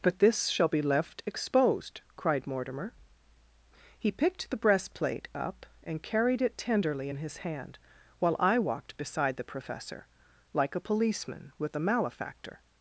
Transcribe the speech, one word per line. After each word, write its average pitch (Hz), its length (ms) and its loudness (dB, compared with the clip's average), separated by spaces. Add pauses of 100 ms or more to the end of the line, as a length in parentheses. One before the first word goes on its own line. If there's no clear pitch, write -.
"But 185 180 2
this 220 280 4
shall - 200 2
be 151 140 2
left 143 440 0
exposed!" 208 760 0 (140)
cried 147 320 0
Mortimer. 131 460 -6 (1040)
He 214 120 0
picked - 380 -2
the 247 80 -2
breastplate 185 760 0
up 139 300 -6 (180)
and 165 180 -6
carried 240 400 0
it 247 160 0
tenderly 156 520 0
in 139 100 -6
his 151 220 -8
hand, 147 400 -8 (400)
while 170 200 4
I 202 200 4
walked 143 380 -2
beside 139 400 -2
the 131 80 -6
Professor, - 600 -10 (460)
like 143 220 2
a 185 40 0
policeman 214 800 -2
with 151 180 -4
a 151 40 0
malefactor. 170 840 -2 (200)